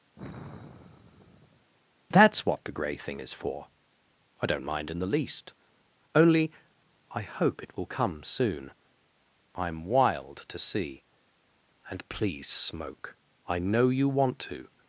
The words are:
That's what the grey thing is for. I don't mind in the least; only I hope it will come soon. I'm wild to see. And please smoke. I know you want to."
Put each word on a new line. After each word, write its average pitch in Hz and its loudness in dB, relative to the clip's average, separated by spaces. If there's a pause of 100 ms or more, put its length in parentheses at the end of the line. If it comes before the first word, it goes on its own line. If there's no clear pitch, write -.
(2000)
That's 208 8
what 78 0
the - -6
grey 73 -4
thing 69 -8
is 67 -10
for. 76 -6 (760)
I 107 -2
don't 71 -2
mind 76 -4
in 82 -6
the 92 0
least; - -4 (640)
only 160 6 (640)
I 107 -4
hope - -2
it - -12
will 92 -4
come 85 -2
soon. 76 -2 (840)
I'm 82 -4
wild 90 0
to - -10
see. 76 -4 (840)
And 92 -10
please 76 -4
smoke. - -2 (320)
I 87 0
know 110 4
you 135 2
want 135 0 (100)
to." 65 -10 (180)